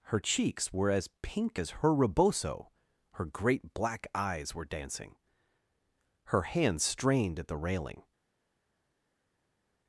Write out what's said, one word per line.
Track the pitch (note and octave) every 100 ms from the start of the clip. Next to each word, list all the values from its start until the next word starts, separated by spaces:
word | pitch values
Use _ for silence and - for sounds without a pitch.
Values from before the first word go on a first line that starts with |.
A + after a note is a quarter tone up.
Her | - G#2+
cheeks | - - A3+ - -
were | F#2 G2+
as | G2 - _
pink | - - A3+ -
as | - -
her | D#3
reboso, | D3 A#2+ E2+ G3 - D#2+ - - _ _ _ _
her | - E2+
great | - G#2+ C3+ -
black | - A2+ A2+ -
eyes | G2 G2 E2+ C#2+
were | E2 D#2
dancing. | D#2+ C#2 - G1+ - _ _ _ _ _ _ _ _ _ _ -
Her | G#2
hands | F2 E3+ C#3 D#2+
strained | - - C3 C3+ G2 D#2+
at | D#2+
the | D#2
railing. | E2+ F#2 C2+ - _ _ _ _ _ _ _ _ _ _ _ _ _ _ _ _ _ _